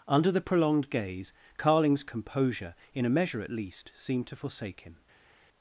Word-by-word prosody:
Under 150 +7 +5
the 190 0 +2
prolonged 150 -5 +3
gaze, 95 -7 -5 0.2
Carling's 150 -2 +5
composure, 120 -6 -3 0.2
in 125 -3 -1
a - - +2
measure 155 -4 +1
at 100 - -9
least, 105 -7 -8
seemed 125 -2 -4
to - - -11
forsake 130 -8 -8
him. 80 -2 -21
130 Hz, 160 wpm, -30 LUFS, 105-150 Hz, 0.2 s, Under